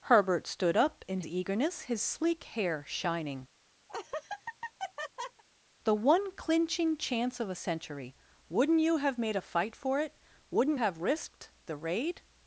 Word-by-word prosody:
Herbert 195 - +6
stood 175 -3 +1
up 305 - +3
in 190 -1 -2
eagerness, 195 - -1
his 235 -4 -1
sleek 335 0 +1
hair 175 -9 -2
shining. 155 -7 -2 2.4
'The 215 -2 +5
one 330 - +4
clinching 330 -2 +2
chance 250 -3 -1
of 220 -5 -2
a 185 - -5
century! 145 -6 -5 0.3
Wouldn't 280 - +4
you 325 +1 +4
have 280 -4 +1
made 220 -3 0
a 195 - 0
fight 180 +7 -1
for 270 +1 0
it? 305 -1 -3 0.3
Wouldn't 285 +2 +3
have 210 - 0
risked 280 - -2
the 155 -3 -7
raid? 200 - -2
225 Hz, 140 wpm, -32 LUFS, -, 2.4 s, Herbert